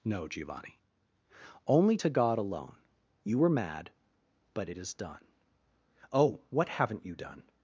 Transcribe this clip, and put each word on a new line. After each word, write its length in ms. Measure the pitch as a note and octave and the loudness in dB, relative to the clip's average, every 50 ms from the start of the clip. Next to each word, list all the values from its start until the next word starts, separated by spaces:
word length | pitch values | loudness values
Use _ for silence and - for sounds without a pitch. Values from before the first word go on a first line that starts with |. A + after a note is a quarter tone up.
| _ | _
No, 240 | A2 G#2+ F#2 E2 | -2 -2 -2 -4
Giovanni. 520 | D2+ - - D2+ C#2+ C#2+ B1+ - - - _ _ _ _ _ _ _ _ _ _ _ - - - - - - _ | -8 -8 -10 -8 -10 -10 -12 -12 -16 -20 _ _ _ _ _ _ _ _ _ _ _ -20 -20 -20 -20 -20 -10 _
Only 300 | - - D#3+ F#3 G#3+ A3+ | 4 6 6 6 6 4
to 140 | G3+ - E3 | 2 0 0
God 280 | C3+ C3+ A#2+ A#2 A2+ | 2 4 2 4 2
alone. 380 | A2+ G2+ G2 F#2 D2+ C2 C2 - _ _ _ _ _ _ _ _ _ _ | 0 -2 -4 -4 -8 -10 -14 -18 _ _ _ _ _ _ _ _ _ _
You 140 | G#2 A2+ | -2 2
were 120 | B2+ D#3+ F3 | 2 4 4
mad 420 | D#3+ B2+ G2+ E2 D#2 D#2 D#2+ - _ _ _ _ _ _ _ _ _ _ _ _ _ | 4 2 0 -4 -8 -10 -12 -16 _ _ _ _ _ _ _ _ _ _ _ _ _
but 140 | G#2 G2 E2+ | -6 -6 -6
it 100 | E2+ F2+ | -8 -10
is 140 | F#2 - | -10 -12
done. 260 | - - G2+ E2 D2 - _ _ _ _ _ _ _ _ _ _ _ _ _ _ _ _ - _ | -10 -10 -10 -10 -10 -16 _ _ _ _ _ _ _ _ _ _ _ _ _ _ _ _ -16 _
Oh! 260 | - C3+ D3 D#3+ - - _ _ | 4 4 4 4 2 -4 _ _
what 200 | B2+ C#3+ E3+ - | -2 -2 -2 -2
haven't 360 | - - C3+ A2+ A2+ - - | 2 0 0 0 0 -8 -8
you 120 | F#2 E2+ | -12 -10
done? 260 | - - C#2+ C#2 D2 - _ _ _ | -10 -12 -14 -14 -18 -20 _ _ _